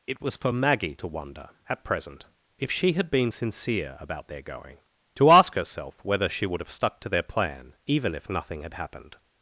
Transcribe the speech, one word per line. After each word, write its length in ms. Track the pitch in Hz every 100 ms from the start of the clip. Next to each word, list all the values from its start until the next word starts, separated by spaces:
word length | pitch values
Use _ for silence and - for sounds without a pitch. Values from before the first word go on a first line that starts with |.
| -
It 140 | 135
was 140 | 143
for 160 | - 127
Maggie 460 | 120 139 135 85 67
to 120 | 87
wonder, 420 | 78 71 67 - _ -
at 160 | -
present, 420 | - 87 73 69 - _ _ _
if 140 | 135
she 220 | - 180
had 160 | 165 170
been 220 | 135 120
sincere 680 | - 113 - - 107 71 67
about 280 | 76 76 -
their 140 | 73
going, 360 | 67 64 69 - _ _ _ -
to 140 | 143
ask 240 | 175 -
herself 420 | - 85 - 69 _
whether 260 | 101 98 95
she 160 | - 95
would 140 | 87
have 120 | -
stuck 280 | - 113 -
to 100 | 107
their 120 | 92
plan 520 | - - 90 67 64 _ -
even 280 | 147 117
if 160 | 76 -
nothing 320 | 90 - 78
had 120 | 78
happened. 420 | - 80 - - - _ _